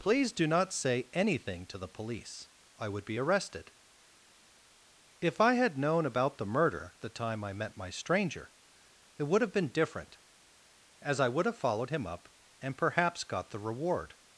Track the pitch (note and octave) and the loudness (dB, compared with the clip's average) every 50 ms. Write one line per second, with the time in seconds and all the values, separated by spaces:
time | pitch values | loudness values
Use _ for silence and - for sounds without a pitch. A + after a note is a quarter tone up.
0 | - F#3+ A#3 C#4 C#4 A3+ - - E3 D#3 D#3+ F3 F#3+ F#3 - - - C3+ B2 B2 | 2 4 4 4 2 2 2 2 2 4 4 4 2 2 -2 0 2 2 2 2
1 | A#2+ - - E3+ G3 A3+ E3 A#2+ - - F2+ F2 F2+ - - F#2+ F#2 F2+ - - | 0 -2 0 0 2 2 2 0 -2 -6 -6 -6 -8 -10 -10 -10 -10 -10 -8 -8
2 | G#2+ A2+ A#2 F#2+ - - - - - - - - - - - - A#2 G#2 G2 G#2 | -6 -6 -6 -6 -8 -12 -14 -14 -16 -18 -20 -20 -20 -20 -10 -6 -6 -4 -4 -4
3 | G2 - A2 A2+ C3 D#3 G3 G3 - - - E2+ - - - - - - - - | -4 -4 -4 -2 2 2 2 2 2 -4 -10 -12 -14 -14 -20 -20 -20 -20 -20 -20
4 | - - - - - - - - - - - - - - - - - - - - | -20 -20 -20 -20 -20 -20 -20 -20 -20 -20 -20 -20 -20 -20 -20 -20 -20 -20 -20 -20
5 | - - - - F3 E3 - - A3 A#3+ B3+ A#3+ B3 A3 D3+ C3+ C#3 D3+ D#3+ E3+ | -20 -20 -8 -2 -2 -2 4 4 4 6 6 4 2 2 2 0 0 2 2 2
6 | D#3+ C3+ A2+ B2+ C3 D3 - - A2 G2 A2 C#3 E3+ D3+ F#2 D2 - - - - | 2 2 2 2 2 2 0 -2 -4 0 2 4 4 4 2 -2 -10 -12 -12 -12
7 | - A2+ - - A#2 A2+ A2+ G#2+ G#2 G2+ G2 G2+ G#2+ G#2+ - - F#2 F2+ - - | -12 -12 -6 -4 -4 -4 -4 -4 -6 -6 -6 -6 -6 -8 -8 -10 -10 -10 -10 -10
8 | - - E3 G3+ G3+ F3 - E2 - - - - - - - - - - - - | -2 0 0 2 2 -2 -4 -8 -14 -14 -20 -20 -20 -20 -20 -20 -20 -20 -20 -20
9 | - - - - D3+ C#3+ F3+ G#3+ B3 F#3+ - G#3 F3+ B2+ - D#3 D#3+ - - F#2+ | -20 -20 -6 -6 0 2 4 2 2 2 2 0 0 2 2 2 0 0 0 -10
10 | D2+ - - - - - - - - - - - - - - - - - - - | -12 -12 -18 -20 -20 -20 -20 -20 -20 -20 -20 -20 -20 -20 -20 -20 -20 -20 -20 -8
11 | - C#3+ C#3+ B2 C3+ B2 A#2+ C#3+ F3+ A3+ A3 - - B2+ G#2+ G#2+ B2+ C3 D3+ D#3 | -2 -2 2 2 2 2 2 2 0 0 -2 0 0 0 2 0 -2 -2 -4 -4
12 | A2+ E2+ E2+ - - - - - - - - - - C3+ B2+ - E3+ D#3 - E3+ | -4 -6 -8 -10 -12 -20 -20 -20 -20 -20 -18 -8 -8 -8 -2 0 0 2 2 2
13 | F3 F3 - - - - - F#2 F2+ - - G#2+ G#2 A2 A2+ B2+ D#3 F3 E3+ G2+ | 2 2 0 -4 -6 -4 -4 -4 -4 -6 -10 -6 -6 -4 -4 -2 -2 -2 -2 -2
14 | D#2+ D2+ - - - - - | -4 -8 -14 -20 -20 -20 -20